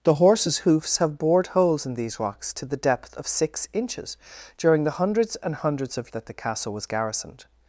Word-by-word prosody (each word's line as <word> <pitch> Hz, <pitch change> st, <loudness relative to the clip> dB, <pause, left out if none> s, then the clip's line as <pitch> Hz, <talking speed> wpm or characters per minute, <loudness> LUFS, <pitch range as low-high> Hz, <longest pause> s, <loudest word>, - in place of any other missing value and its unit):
The 165 Hz, -2 st, +6 dB
horses' 180 Hz, -1 st, +5 dB
hoofs 160 Hz, -5 st, +3 dB
have 155 Hz, -4 st, 0 dB
bored 175 Hz, +4 st, +4 dB
holes 170 Hz, -6 st, +2 dB
in 130 Hz, -, -5 dB
these 115 Hz, -2 st, -6 dB
rocks 105 Hz, -2 st, -4 dB
to -, -, -8 dB
the 140 Hz, +2 st, -5 dB
depth 130 Hz, -3 st, -1 dB
of 150 Hz, -, -11 dB
six 155 Hz, +4 st, 0 dB
inches 235 Hz, +4 st, -5 dB, 0.4 s
during 160 Hz, -2 st, +4 dB
the 155 Hz, -, +1 dB
hundreds 210 Hz, +7 st, 0 dB
and 170 Hz, -5 st, -5 dB
hundreds 135 Hz, -4 st, -3 dB
of 120 Hz, -1 st, -8 dB
that 115 Hz, 0 st, -10 dB
the -, -, -13 dB
castle 110 Hz, -1 st, -5 dB
was 105 Hz, 0 st, -6 dB
garrisoned. 110 Hz, 0 st, -4 dB
150 Hz, 205 wpm, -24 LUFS, 120-175 Hz, 0.4 s, The